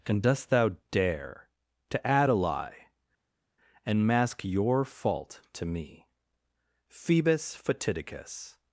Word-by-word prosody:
And 105 Hz, -2 st, +1 dB
dost 130 Hz, +3 st, +2 dB
thou 115 Hz, -8 st, +4 dB
dare 95 Hz, -3 st, -2 dB, 0.4 s
to -, -, -3 dB
add 140 Hz, +1 st, +5 dB
a 130 Hz, -, +5 dB
lie, 90 Hz, -3 st, -3 dB, 0.9 s
and 105 Hz, 0 st, +2 dB
mask 120 Hz, 0 st, +2 dB
Your 110 Hz, +8 st, +2 dB
fault -, -, -4 dB
to -, -, -7 dB
me, 85 Hz, -3 st, -8 dB, 0.8 s
Phoebus 165 Hz, -2 st, +1 dB
Fatidicus -, -, -5 dB
120 Hz, 110 wpm, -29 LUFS, 100-135 Hz, 0.9 s, add